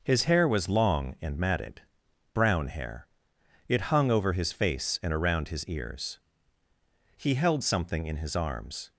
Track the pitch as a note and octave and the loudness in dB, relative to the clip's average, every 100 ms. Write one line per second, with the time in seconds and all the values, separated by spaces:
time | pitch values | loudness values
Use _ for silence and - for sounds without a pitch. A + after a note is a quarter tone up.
0 | - B2+ - E3+ E3 G#2+ F2 G#2 A2 D2+ | 2 2 4 4 4 2 2 2 4 2
1 | C2 - D#2+ C#2+ F2+ F2 A1 - _ _ | -2 -6 -6 -2 0 0 -4 -14 _ _
2 | _ _ _ A2 A2 F2 C#2 D2 A#1+ A1+ | _ _ _ 2 2 2 -2 -6 -8 -10
3 | - _ _ _ _ _ - B2 - D3+ | -18 _ _ _ _ _ -2 -2 2 2
4 | C3+ A2+ F#2+ F#2 E2+ - G2+ C2 - - | 4 4 2 0 -2 0 0 0 -4 -4
5 | F2 D#2+ F2 E2 D2 D#2 - D#2+ A#1 - | -2 0 2 0 -2 -8 -6 -6 -6 -8
6 | - - _ _ _ _ _ _ _ _ | -12 -12 _ _ _ _ _ _ _ _
7 | _ _ D3 C3 F3 D3+ - G2 E2+ D#2+ | _ _ -2 2 2 0 0 -2 -2 -4
8 | D#2+ D2+ D#2 F2+ D#2+ A#1 G#1 - - | -2 -4 -4 -2 -2 -6 -10 -14 -16